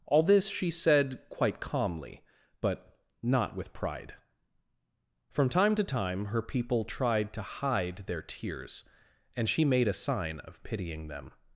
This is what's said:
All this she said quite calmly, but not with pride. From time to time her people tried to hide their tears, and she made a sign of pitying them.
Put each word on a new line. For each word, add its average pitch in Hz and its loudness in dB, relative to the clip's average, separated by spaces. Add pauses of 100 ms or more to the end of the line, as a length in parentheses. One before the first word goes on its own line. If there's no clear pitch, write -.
All 151 6
this 196 6
she 175 -2
said 143 4
quite - 0
calmly, 85 -2 (360)
but - -2 (220)
not 117 2
with 92 -8
pride. 76 -6 (1120)
From 135 2
time 202 2
to 208 0
time 101 -2
her 107 0
people 120 0
tried 110 -2
to 110 -6
hide 98 -2
their 90 -4
tears, - -8 (520)
and 113 0
she 156 0
made 127 4
a 98 0
sign 85 -2
of - -18
pitying 82 -6
them. 71 -10 (240)